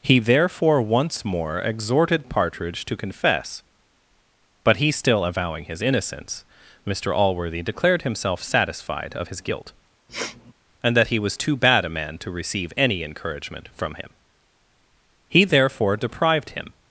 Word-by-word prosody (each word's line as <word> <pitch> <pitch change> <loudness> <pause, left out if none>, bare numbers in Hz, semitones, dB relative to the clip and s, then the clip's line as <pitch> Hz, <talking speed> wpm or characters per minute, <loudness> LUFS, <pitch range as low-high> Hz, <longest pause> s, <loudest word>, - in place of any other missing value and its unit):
He 130 -2 +7
therefore 150 +5 +4
once 120 +8 0
more 85 -7 -3
exhorted 125 +7 0
Partridge 85 +1 -3
to - - -5
confess; - - -1 1.0
but - - +5
he 150 +1 +3
still 120 -8 +2
avowing 85 -2 -4
his 80 +4 -8
innocence, 125 -4 -2 0.4
Mister 100 -1 -2
Allworthy 85 -4 0
declared 175 - +1
himself 100 - -3
satisfied - - -2
of - - -7
his - - -9
guilt, - - -7 1.1
and 120 0 +1
that 115 - +6
he 115 - +1
was 100 -2 -2
too 150 -1 -1
bad 125 -5 +6
a 85 - -5
man 80 -1 -6
to 95 - -9
receive 90 0 -4
any 125 -11 +2
encouragement 75 -1 -9
from - - -6
him. - - -13 1.2
He 175 +4 +8
therefore 135 - +3
deprived 150 +7 0
him - - -10
115 Hz, 140 wpm, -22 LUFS, 90-135 Hz, 1.2 s, He